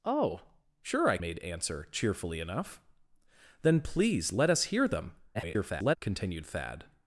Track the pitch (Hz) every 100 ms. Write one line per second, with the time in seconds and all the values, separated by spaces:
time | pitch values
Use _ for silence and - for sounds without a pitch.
0 | 214 294 135 82 - _ _ _ - 277
1 | 320 92 85 82 90 82 - 76 - -
2 | 113 92 87 82 82 107 190 - _ _
3 | _ _ _ - - _ 156 165 160 -
4 | 226 160 - 95 160 165 - 214 269 87
5 | 87 - - - 87 104 - 80 110 165
6 | - 95 98 82 78 85 60 62 - _